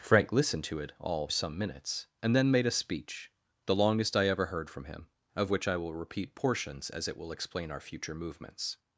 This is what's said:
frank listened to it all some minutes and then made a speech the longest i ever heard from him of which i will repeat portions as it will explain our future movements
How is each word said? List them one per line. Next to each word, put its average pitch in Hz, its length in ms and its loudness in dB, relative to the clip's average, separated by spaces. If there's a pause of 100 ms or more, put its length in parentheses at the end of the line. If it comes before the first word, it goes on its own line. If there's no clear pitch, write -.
frank - 300 6
listened 107 340 2
to 78 140 -4
it 73 200 -8
all 78 320 -2
some 80 260 -2
minutes 87 500 -6 (140)
and 113 140 2
then 135 160 6
made 123 160 6
a 117 40 4
speech - 600 -6 (340)
the 95 100 4
longest 107 400 4
i 98 140 4
ever 92 180 2
heard 80 220 -6
from 71 160 -12
him 80 220 -14 (280)
of 101 140 0
which 95 180 2
i 92 100 2
will 85 180 -4
repeat 82 400 -6
portions 78 560 -2
as 82 180 -6
it - 80 -8
will 82 160 -8
explain 82 380 -6
our 71 100 -6
future - 340 -10
movements - 600 -8 (220)